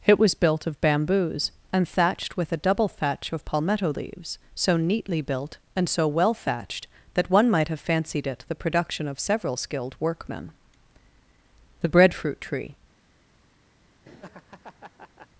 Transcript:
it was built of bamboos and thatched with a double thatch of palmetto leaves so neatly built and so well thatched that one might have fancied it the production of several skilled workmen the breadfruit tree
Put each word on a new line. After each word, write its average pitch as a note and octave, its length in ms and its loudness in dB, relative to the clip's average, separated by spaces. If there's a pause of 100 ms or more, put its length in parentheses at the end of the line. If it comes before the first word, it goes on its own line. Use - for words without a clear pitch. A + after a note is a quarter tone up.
it G#3 120 8
was G#3+ 160 4
built D#3 320 0
of D3+ 160 -4
bamboos D#3 680 0 (200)
and F#3 160 2
thatched - 480 0
with E3 160 -2
a E3+ 60 -2
double G3 300 0
thatch - 440 -4
of D#3+ 140 -6
palmetto E3 500 0
leaves - 420 -10 (180)
so F3 220 2
neatly E3+ 420 0
built C#3 380 -6 (180)
and F3+ 140 0
so D#3+ 180 2
well E3+ 260 2
thatched - 540 -6 (280)
that F3+ 140 0
one G#3+ 200 6
might D#3+ 180 2
have D#3+ 140 -6
fancied D#3+ 440 -2
it C3+ 220 -8
the D#3+ 80 -4
production E3+ 520 -2
of C#3 120 -8
several F#3 380 -2
skilled C3 400 -6
workmen D#3+ 540 -6 (1300)
the E3 80 0
breadfruit F3 500 4
tree C3 400 -8 (2500)